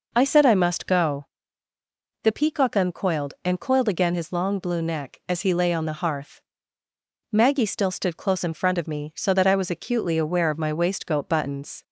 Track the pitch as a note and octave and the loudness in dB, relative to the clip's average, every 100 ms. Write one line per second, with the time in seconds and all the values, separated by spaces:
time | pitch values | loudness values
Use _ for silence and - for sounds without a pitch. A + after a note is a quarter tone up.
0 | _ A#3+ C4+ D4 C#4+ G3 F3 - - F#3 | _ 0 4 6 6 4 2 -2 0 2
1 | D#3+ C#3+ - _ _ _ _ _ _ _ | 2 -2 -8 _ _ _ _ _ _ _
2 | _ _ A3+ - D4+ - C4 G3+ F#3 - | _ _ -2 0 -2 0 0 2 -2 -2
3 | F#3+ D#3 C#3+ - F3+ F3+ - C4 A3 F3+ | -2 0 -4 -6 -4 -4 0 0 2 0
4 | F3 F3 E3 F3 F#3+ G3+ F3 E3+ E3 D#3+ | 0 0 -2 -2 -2 -2 -2 -2 -2 -4
5 | C3+ - - F3+ F#3+ F3 F3 E3+ D#3+ D3+ | -8 -14 -6 -2 0 0 0 0 -2 -4
6 | E3+ C#3+ C#3 - _ _ _ _ _ _ | -4 -4 -10 -20 _ _ _ _ _ _
7 | _ _ _ G#3 B3 C#4 A3 - F#3+ - | _ _ _ 2 4 2 -2 0 -2 -2
8 | F#3 E3 - F#3 E3 D#3+ F#3 F3+ D#3+ D3+ | -4 -2 -2 -2 -2 -2 -2 0 -4 -6
9 | D3+ - - F#3+ F#3+ G3 F#3 F#3 - A#3+ | -6 -4 0 2 4 2 0 -6 -2 -2
10 | F3 D#3+ D#3 F3 E3 D3+ D#3 D#3 F3 G3 | 0 0 0 0 0 0 -2 0 0 -2
11 | - D3+ - D#3 C#3+ C#3 C#3 - _ | -2 -2 0 -2 -2 -6 -10 -16 _